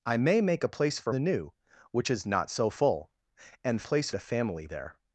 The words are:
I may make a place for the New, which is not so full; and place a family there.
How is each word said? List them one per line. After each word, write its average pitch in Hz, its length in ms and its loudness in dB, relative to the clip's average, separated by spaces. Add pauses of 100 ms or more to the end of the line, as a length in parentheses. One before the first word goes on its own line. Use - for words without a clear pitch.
I 117 120 2
may 165 240 4
make 175 220 2
a - 60 0
place 147 300 0
for 120 140 -2
the 131 100 0
New, 135 320 -2 (400)
which 120 180 0
is 107 160 0
not 95 240 2
so 110 200 0
full; 95 400 0 (540)
and 117 180 0
place 147 340 -2
a 98 40 -4
family 98 480 -4
there. 73 300 -12 (180)